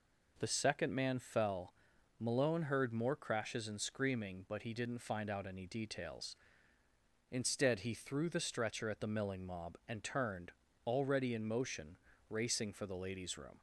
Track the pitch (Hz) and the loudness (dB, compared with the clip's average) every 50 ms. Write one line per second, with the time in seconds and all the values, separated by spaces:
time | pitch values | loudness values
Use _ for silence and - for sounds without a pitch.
0 | _ _ _ _ _ _ _ - - - - - - 143 143 - 170 139 90 135 | _ _ _ _ _ _ _ -4 -2 0 0 4 4 4 4 4 0 0 2 2
1 | 131 131 131 123 - - - 117 107 101 98 90 90 - _ - - - _ - | 2 2 0 -2 -4 0 2 2 2 4 0 -2 -6 -8 _ -20 -20 -20 _ -20
2 | _ _ _ _ 113 117 117 127 139 156 165 170 165 135 143 135 135 120 113 113 | _ _ _ _ 0 2 4 4 4 4 4 2 2 2 4 4 4 4 2 2
3 | 117 127 151 - - - 113 107 104 - - 120 107 107 104 101 - - - - | 2 2 0 0 0 0 0 0 0 -2 -4 -4 -4 -4 -4 -4 -4 -6 -2 0
4 | 135 135 131 117 107 95 92 92 92 - 107 104 - 117 110 117 120 117 120 120 | 2 2 2 2 -2 -4 -6 -10 -6 -6 -6 -4 -4 -4 -2 -2 -2 -2 -2 -6
5 | - - 117 107 107 104 101 101 95 98 95 95 92 87 - 113 110 104 - - | -2 -2 -2 0 0 0 -2 -2 -2 -4 -6 -8 -8 -6 -4 -4 -4 -4 -4 -6
6 | 85 80 65 60 - - - _ - - - - - - _ _ _ _ _ _ | -6 -6 -8 -8 -10 -10 -12 _ -20 -20 -20 -20 -20 -20 _ _ _ _ _ _
7 | _ _ _ _ _ _ - 127 117 - - - 147 127 117 104 - 120 107 - | _ _ _ _ _ _ -4 -2 0 0 2 6 6 6 6 4 0 -4 -4 -4
8 | - - 139 143 165 175 - 170 - - - - 117 107 - - 117 110 101 - | -6 -4 0 0 0 2 0 0 -2 0 0 0 0 0 0 -2 -2 -2 -2 0
9 | 113 107 107 107 104 98 95 92 92 90 90 85 85 85 82 - _ - 117 104 | -2 0 2 2 0 0 -2 -4 -4 -6 -6 -6 -6 -8 -10 -12 _ -8 -8 -6
10 | - - - 139 127 110 95 90 87 - - _ _ _ _ _ _ 117 117 139 | -6 -2 0 2 2 2 0 -4 -8 -12 -14 _ _ _ _ _ _ 2 2 2
11 | 139 131 139 135 131 123 117 110 110 110 110 120 131 - - - 80 76 92 - | 4 4 4 4 4 2 2 0 0 0 2 2 0 0 -2 -6 -8 -12 -14 -18
12 | _ - - _ _ _ 113 110 117 117 - - 117 104 95 - 107 95 95 90 | _ -20 -20 _ _ _ 0 0 2 2 2 2 0 -2 -2 -4 -6 -4 -4 -4
13 | 92 95 95 92 92 85 - 80 69 60 50 - | -2 -2 -4 -4 -4 -4 -6 -6 -8 -12 -14 -16